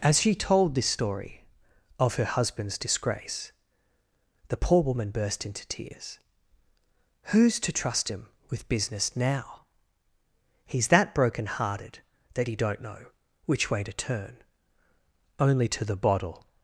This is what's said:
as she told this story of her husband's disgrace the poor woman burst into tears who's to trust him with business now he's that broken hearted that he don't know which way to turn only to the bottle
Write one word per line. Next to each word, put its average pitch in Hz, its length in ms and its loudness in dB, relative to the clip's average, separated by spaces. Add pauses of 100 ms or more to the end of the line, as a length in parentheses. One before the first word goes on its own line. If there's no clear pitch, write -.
as 147 160 6
she 220 140 4
told 190 400 4
this 127 140 0
story 98 580 -4 (540)
of 127 160 2
her 113 100 2
husband's 104 540 -2
disgrace - 720 -4 (960)
the - 100 -4
poor 175 240 4
woman 123 300 -2
burst 104 340 -4
into 101 220 -10
tears - 500 -12 (1080)
who's 226 340 6
to - 120 -2
trust - 380 -2
him 101 220 -8 (200)
with - 200 -6
business 107 460 -2
now 127 500 -2 (1000)
he's 123 220 -2
that 185 260 6
broken 117 340 0
hearted - 520 -6 (360)
that 120 120 -2
he 113 80 -6
don't 104 240 -2
know 110 280 -14 (380)
which - 240 0
way 104 140 -2
to 104 80 -8
turn - 500 -6 (960)
only 135 300 4
to - 160 -4
the 101 140 -2
bottle 98 500 0 (160)